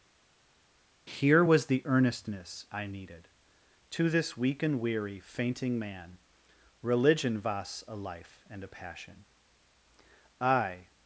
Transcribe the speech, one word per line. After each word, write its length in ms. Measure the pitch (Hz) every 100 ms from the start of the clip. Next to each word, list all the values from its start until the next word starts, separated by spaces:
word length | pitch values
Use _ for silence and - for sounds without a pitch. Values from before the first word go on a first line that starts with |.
| _ _ _ _ _ _ _ _ _ _ -
Here 360 | - 139 160
was 240 | 170 156 -
the 160 | 131
earnestness 800 | - 131 127 - - 101 90 - -
I 140 | 104 101
needed. 420 | 98 92 85 - _ _ _ _ _ _
To 180 | - 165
this 280 | 165 156 -
weak 240 | 127 139
and 200 | 156 135
weary 400 | 117 113 104 98
fainting 580 | - - 123 123 127 120
man, 400 | 104 95 87 90 _ _ _ _ _ _
religion 560 | 117 123 135 160 131 107
vas 460 | 110 101 92 - -
a 80 |
life 480 | 107 98 85 82 - _
and 140 | 101
a 20 | 95
passion. 580 | - 90 85 - - 101 _ _ _ _ _ _ _ _ - _ _
I 480 | 127 131 101 90 92 _